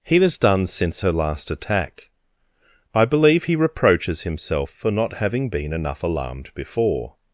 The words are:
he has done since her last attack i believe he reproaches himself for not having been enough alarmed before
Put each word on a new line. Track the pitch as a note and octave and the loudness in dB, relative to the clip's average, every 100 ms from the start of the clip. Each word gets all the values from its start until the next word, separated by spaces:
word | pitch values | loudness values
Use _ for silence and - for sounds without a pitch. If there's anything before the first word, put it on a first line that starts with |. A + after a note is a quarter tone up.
he | - F3 | 2 4
has | F#3 - | 4 4
done | A2 F#2+ | 2 4
since | F#2 - F2 - | 0 -2 -2 0
her | F#2+ | 0
last | E2 D#2 D2 - | 0 -2 -4 -6
attack | - - G2+ D2 - - _ _ _ _ _ _ _ _ | -8 -2 -2 -4 -12 -20 _ _ _ _ _ _ _ _
i | A2+ A2+ | 0 2
believe | D3+ D#3 E3 | 4 4 4
he | - D#3+ | 0 0
reproaches | D#3 - G#2 F2 - D#2+ | 0 2 4 4 0 -4
himself | E2+ D#2 - D2+ C#2+ | -4 -6 -2 -2 -4
for | - A2+ | -4 -2
not | G#2 A2+ | -2 -4
having | - G#2 A#2+ C3 | -2 -2 -2 -2
been | D2+ D2+ | -4 -4
enough | E2 D2+ C#2 | -4 -4 -4
alarmed | E2+ D#2 B1+ C2 C2+ | -4 -2 -4 -8 -12
before | - C#2 - A2+ C#2 A#1 _ _ | -12 -8 -2 0 -2 -6 _ _